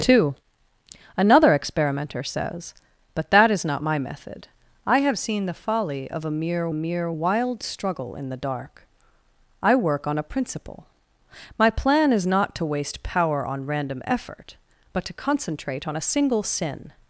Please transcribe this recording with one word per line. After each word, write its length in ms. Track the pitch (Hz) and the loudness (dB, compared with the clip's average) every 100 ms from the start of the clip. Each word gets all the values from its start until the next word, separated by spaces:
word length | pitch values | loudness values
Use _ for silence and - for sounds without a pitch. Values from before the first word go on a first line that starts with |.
Two, 320 | - 254 147 135 _ _ _ _ _ - - | 6 6 4 -2 _ _ _ _ _ -20 -10
Another 380 | - 196 277 294 | 2 6 8 8
experimenter 680 | 147 - - 147 139 147 120 | 6 2 0 0 0 -4 -6
says: 500 | 127 - - 170 - - _ _ _ | -6 -6 -6 -6 -12 -20 _ _ _
"But 160 | - 156 | -8 4
that 220 | 202 220 | 6 6
is 120 | 202 | 4
not 200 | 160 139 | -2 -2
my 180 | 156 151 | -2 -2
method. 480 | 127 151 - - - _ _ _ - | -4 -10 -14 -16 -18 _ _ _ 0
I 120 | 254 | 2
have 200 | 285 240 | 2 0
seen 260 | - 214 | -4 -2
the 80 | 185 | -4
folly 560 | - - 226 185 139 135 | -4 -2 -2 -2 -4 -6
of 140 | 160 | -6
a 80 | 156 | -4
mere 380 | 151 165 170 170 | -2 -2 -2 -2
mere 380 | 156 160 175 170 | -2 -2 -2 -2
wild 520 | 160 170 214 247 240 | -2 0 0 -2 -4
struggle 520 | - - 196 160 120 | -10 -6 -4 -4 -8
in 160 | 76 135 | -8 -8
the 80 | 127 | -6
dark. 480 | 139 123 127 - _ _ _ _ _ _ _ _ | -4 -6 -8 -18 _ _ _ _ _ _ _ _
I 120 | 196 | 2
work 320 | 254 170 143 147 | 4 2 0 0
on 100 | 151 | -4
a 60 | |
principle. 640 | - 269 254 - - - - _ _ _ _ - - - | -2 -4 -4 -8 -12 -16 -20 _ _ _ _ -20 -18 2
My 100 | 220 | 2
plan 440 | 220 269 302 302 | 4 2 4 4
is 140 | 226 180 | 2 2
not 280 | 190 202 | 2 0
to 100 | - | -2
waste 380 | 160 147 143 - | -4 -2 -4 -8
power 420 | - 180 165 143 | -4 0 0 0
on 220 | - 139 135 | -2 -6 -4
random 340 | 147 139 131 - | -4 -4 -6 -2
effort, 500 | 247 - - - - _ _ _ | -2 -4 -16 -18 -20 _ _ _
but 100 | 92 | -6
to 80 | - | -6
concentrate 760 | - - 285 - 151 - 131 165 | -6 -2 -2 -2 -6 -6 -6 -6
on 100 | 151 | -4
a 100 | - | -2
single 360 | 285 285 226 | 0 2 0
sin. 500 | 202 - 160 127 143 - | -2 -4 -4 -6 -14 -20